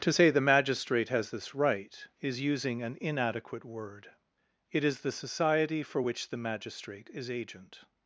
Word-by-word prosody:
To 170 - +3
say 165 +1 +8
the 145 -1 +4
magistrate 135 -4 +4
has 110 - 0
this 110 +1 -9
right, 135 -8 -1
is 130 -3 -3
using 135 -4 -1
an 120 +3 -6
inadequate 120 -5 -3
word: 110 -3 -12 0.6
it 155 - +1
is 145 -3 +1
the 135 - -2
society 155 0 +1
for - - -2
which 125 -2 -2
the - - -6
magistrate 110 -2 -8
is 125 -3 -8
agent. 115 -6 -9
125 Hz, 165 wpm, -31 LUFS, 115-145 Hz, 0.6 s, say